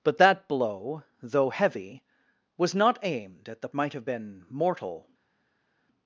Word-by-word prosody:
But 150 Hz, -, +2 dB
that 190 Hz, +1 st, +7 dB
blow, 135 Hz, +2 st, -3 dB, 0.2 s
though 135 Hz, +2 st, +2 dB
heavy, 150 Hz, -, -2 dB, 0.5 s
was 175 Hz, 0 st, +1 dB
not 230 Hz, +4 st, +5 dB
aimed 105 Hz, -, -6 dB
at 115 Hz, 0 st, -14 dB
the -, -, -8 dB
might 145 Hz, +1 st, -2 dB
have 135 Hz, -6 st, -11 dB
been 105 Hz, -7 st, -8 dB
mortal. 165 Hz, +6 st, -3 dB
145 Hz, 140 wpm, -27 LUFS, 115-180 Hz, 0.5 s, that